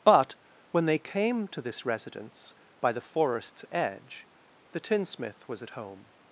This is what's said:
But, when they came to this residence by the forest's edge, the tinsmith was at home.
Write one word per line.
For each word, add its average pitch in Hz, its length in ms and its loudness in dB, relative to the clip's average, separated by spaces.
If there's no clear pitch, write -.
But, 165 320 8
when 170 140 4
they 156 120 4
came 214 520 -2
to - 120 -10
this 120 240 -8
residence 113 680 -6
by 127 120 2
the 113 100 -6
forest's - 720 -2
edge, - 560 -6
the 170 80 -6
tinsmith 170 720 -4
was 113 140 -8
at 113 80 -12
home. 98 360 -14